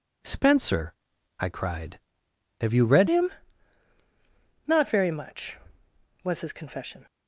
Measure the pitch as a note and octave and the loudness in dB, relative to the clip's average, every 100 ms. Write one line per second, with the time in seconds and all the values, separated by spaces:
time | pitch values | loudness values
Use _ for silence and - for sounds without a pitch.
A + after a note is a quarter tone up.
0 | _ _ - - C4+ C#4+ - E2+ E2+ _ | _ _ -6 0 4 4 2 -2 -4 _
1 | _ _ _ - F#2+ - F#2 E2 D#2+ - | _ _ _ -8 -8 -4 -6 -6 -10 -14
2 | _ _ _ _ _ _ A2+ A#2+ A2+ C#3+ | _ _ _ _ _ _ 0 2 4 4
3 | G3+ E4+ F4+ - _ _ _ _ _ _ | 4 4 2 0 _ _ _ _ _ _
4 | _ _ _ _ _ _ - D#4+ - G#3 | _ _ _ _ _ _ 0 0 2 0
5 | F#3 D#3 - - - - - _ _ _ | 0 -4 -10 -14 -14 -16 -20 _ _ _
6 | _ _ F3+ E3 D#3+ - D3 C3+ B2+ C3+ | _ _ -6 -4 -6 -10 -10 -10 -10 -14
7 | - _ | -20 _